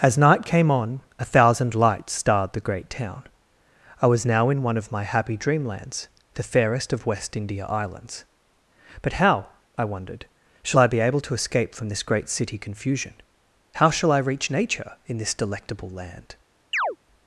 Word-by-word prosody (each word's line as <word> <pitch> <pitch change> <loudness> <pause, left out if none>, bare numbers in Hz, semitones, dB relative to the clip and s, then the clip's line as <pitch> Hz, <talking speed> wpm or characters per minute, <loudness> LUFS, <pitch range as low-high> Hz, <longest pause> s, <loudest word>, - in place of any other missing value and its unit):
As 135 -2 +5
night 165 +10 +7
came 170 -3 +4
on, 130 0 -1 0.2
a 120 - -5
thousand 120 -2 +5
lights 110 -4 +2
starred 100 -3 +1
the - - -5
great - - -5
town. - - -9 0.7
I 130 - +6
was 120 -1 +3
now 115 +1 +3
in 140 -1 0
one 115 -1 0
of 110 0 -7
my 100 -1 -3
happy 110 +2 -1
dreamlands, 130 -3 -4 0.3
the - - -5
fairest 125 +2 +1
of 120 - -4
West 110 -4 -4
India 100 -2 -6
islands. 105 +2 -6 0.8
But - - -3
how, - - +3 0.3
I 120 - 0
wondered, 95 -5 -9 0.4
shall - - +4
I 125 -1 +9
be 115 -1 0
able 125 +5 +2
to 140 -2 -5
escape 115 +1 -1
from 110 -4 -8
this 105 -1 -3
great 105 -2 -2
city 110 -3 -3
confusion? 115 +7 -5 0.6
How 160 - +7
shall 160 0 +2
I 140 - +4
reach 135 0 -1
nature 215 +4 -2
in 125 - -6
this 110 -1 -1
delectable 100 -3 -7
land? 90 -1 -15
115 Hz, 175 wpm, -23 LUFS, 105-135 Hz, 0.8 s, I